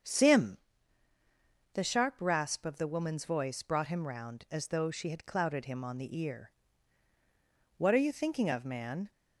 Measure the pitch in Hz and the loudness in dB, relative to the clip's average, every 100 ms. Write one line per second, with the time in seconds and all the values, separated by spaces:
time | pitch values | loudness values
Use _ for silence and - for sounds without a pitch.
0 | - - 277 269 110 92 _ _ _ _ | -4 6 8 8 6 -6 _ _ _ _
1 | _ _ _ _ _ _ _ - 185 240 | _ _ _ _ _ _ _ -4 0 2
2 | 262 - 180 160 147 - 165 143 156 165 | 0 0 0 0 0 -4 -6 -4 -4 -2
3 | 165 156 - 165 135 - - 156 151 175 | -2 -4 -2 -2 -2 -6 -2 0 0 -4
4 | 151 120 117 117 - 156 - 160 160 - | -4 -6 -10 -12 -8 -8 -2 -2 -2 -2
5 | 170 151 - 190 165 143 127 127 123 127 | -6 -8 -4 -2 0 -2 -4 -6 -6 -8
6 | 131 156 160 117 - _ _ _ _ _ | -6 -4 -6 -6 -16 _ _ _ _ _
7 | _ _ _ _ _ _ _ _ 180 240 | _ _ _ _ _ _ _ _ 4 4
8 | 294 - 311 302 190 123 131 123 117 147 | 4 0 -2 0 0 0 -2 -6 -6 -6
9 | 202 _ _ _ | -8 _ _ _